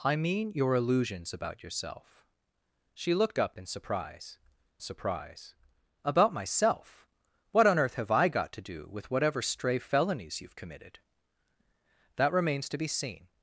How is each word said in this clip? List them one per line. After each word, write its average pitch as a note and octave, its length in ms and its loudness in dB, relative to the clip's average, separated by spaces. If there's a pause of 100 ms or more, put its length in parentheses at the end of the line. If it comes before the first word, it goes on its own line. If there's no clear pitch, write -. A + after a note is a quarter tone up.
"I C#3+ 120 2
mean F#3+ 380 0
your C3 220 2
illusions A#2+ 580 0
about F2 300 -8
yourself." - 640 -10 (680)
She - 200 0
looked G#3 260 2
up G#2 180 0
in F#2+ 80 -12
surprise F2+ 720 -6 (420)
surprise. - 760 -6 (520)
"About F3 280 6
myself! - 760 -2 (440)
What A3 140 6
on F#3 140 6
earth C3 160 2
have A2+ 160 -2
I C3+ 160 6
got A2+ 260 0
to - 80 -12
do E2+ 300 -10
with G2+ 180 -10
whatever C#3 320 0
stray B2+ 380 -2
felonies C#3 640 -2
you've - 140 -18
committed?" - 440 -14 (1160)
"That D3 160 2
remains D#3+ 360 0
to C#3+ 80 -4
be D#3 100 -4
seen." G2+ 420 -8 (140)